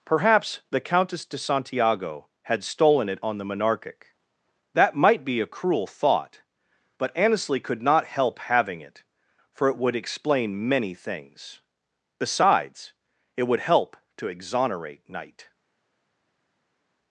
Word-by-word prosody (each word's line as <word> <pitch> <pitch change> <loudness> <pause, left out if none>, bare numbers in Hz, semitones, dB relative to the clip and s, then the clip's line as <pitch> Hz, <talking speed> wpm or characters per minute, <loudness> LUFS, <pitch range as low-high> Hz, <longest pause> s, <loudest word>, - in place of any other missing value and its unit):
Perhaps 210 +7 +3
the 135 - 0
Countess 180 0 0
de 140 - -10
Santiago 120 - -1 0.2
had - - -2
stolen 150 -8 +4
it 95 0 -5
on 110 -1 -4
the 100 - -8
Monarchic! 105 +3 -4 0.6
That - - +5
might 210 +10 +5
be 125 -4 -1
a 105 - -2
cruel - - -2
thought, - - 0 0.6
but - - -4
Annesley 195 - +2
could 125 -4 -6
not 160 +6 +4
help 130 -4 -2
having 115 -9 0
it, 70 - -21 0.5
for 135 - 0
it 135 -2 0
would 125 0 0
explain 115 -3 -2
many 125 -8 0
things. 75 -7 -12 0.6
Besides, - - +1 0.4
it 125 - 0
would 125 -1 +1
help - - +2 0.2
to - - -6
exonerate 90 - -4
Knight. - - -14
125 Hz, 130 wpm, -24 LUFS, 100-140 Hz, 0.6 s, That